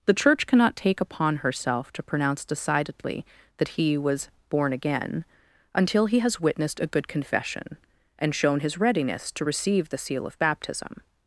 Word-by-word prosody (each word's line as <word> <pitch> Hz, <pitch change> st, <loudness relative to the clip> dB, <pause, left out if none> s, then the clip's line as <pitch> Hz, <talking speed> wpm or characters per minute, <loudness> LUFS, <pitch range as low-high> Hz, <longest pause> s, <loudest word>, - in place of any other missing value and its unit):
The 205 Hz, -, +7 dB
Church 285 Hz, +10 st, +5 dB
cannot 240 Hz, -4 st, +6 dB
take 190 Hz, -2 st, +1 dB
upon 155 Hz, -4 st, 0 dB
herself 130 Hz, -2 st, -2 dB
to -, -, -8 dB
pronounce 140 Hz, -2 st, -1 dB
decidedly 145 Hz, 0 st, -3 dB, 0.3 s
that -, -, 0 dB
he 150 Hz, -2 st, +1 dB
was 140 Hz, -1 st, -1 dB, 0.2 s
born 145 Hz, -2 st, +1 dB
again, 145 Hz, +4 st, -3 dB, 0.5 s
until 210 Hz, +4 st, +4 dB
he 240 Hz, +3 st, +4 dB
has 240 Hz, -7 st, 0 dB
witnessed 155 Hz, -2 st, 0 dB
a 165 Hz, -, -1 dB
good 150 Hz, -1 st, -1 dB
confession, 145 Hz, -5 st, -3 dB, 0.4 s
and 150 Hz, 0 st, 0 dB
shown 145 Hz, -1 st, +2 dB
his 155 Hz, +2 st, -2 dB
readiness 210 Hz, -, +1 dB
to 160 Hz, -4 st, -4 dB
receive 170 Hz, +3 st, +1 dB
the 135 Hz, -, -4 dB
seal 135 Hz, -2 st, -4 dB
of -, -, -11 dB
baptism. 155 Hz, -2 st, -2 dB
150 Hz, 165 wpm, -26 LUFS, 145-185 Hz, 0.5 s, The